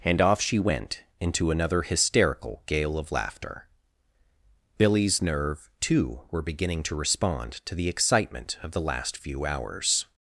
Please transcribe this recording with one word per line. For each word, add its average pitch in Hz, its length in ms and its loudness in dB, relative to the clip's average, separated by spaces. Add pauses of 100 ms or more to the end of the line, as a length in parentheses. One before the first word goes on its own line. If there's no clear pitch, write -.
And 87 180 4
off 95 200 4
she - 180 0
went 80 440 -2 (160)
into 85 320 0
another 82 320 2
hysterical - 840 0
gale 76 320 0
of 76 140 -6
laughter - 560 -6 (1120)
Billy's 104 400 4
nerve, 76 480 -2 (140)
too, 78 480 0
were 82 100 -2
beginning 80 440 -2
to - 120 -4
respond 76 720 -2
to - 80 -8
the 87 160 0
excitement - 720 0
of 80 100 -8
the 92 80 -2
last 69 380 -4
few 69 260 -6
hours. 71 640 -2 (240)